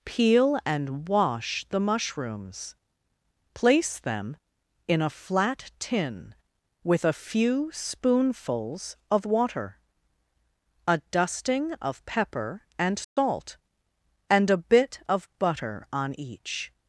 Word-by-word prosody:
Peel 245 +4 +5
and 145 0 -3
wash 190 - +1
the 195 - 0
mushrooms, 125 - -3 0.8
place 270 +8 +4
them 110 +4 -5 0.5
in 170 -2 +3
a 155 - +1
flat 190 - -1
tin 140 - -3 0.5
with 175 -1 +2
a 160 - +4
few 245 - 0
spoonfuls 235 - -1
of 210 -1 +3
water, 215 - -1 1.1
a 170 -1 +5
dusting 255 - 0
of 135 - -6
pepper 190 - -3 0.2
and 185 +4 +1
salt 275 -1 -2 0.7
and 200 0 +6
a 195 - +7
bit 235 +9 +4
of 190 0 0
butter 140 - -2
on 135 0 -3
each. 130 -9 -7
185 Hz, 105 wpm, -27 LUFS, -, 1.1 s, a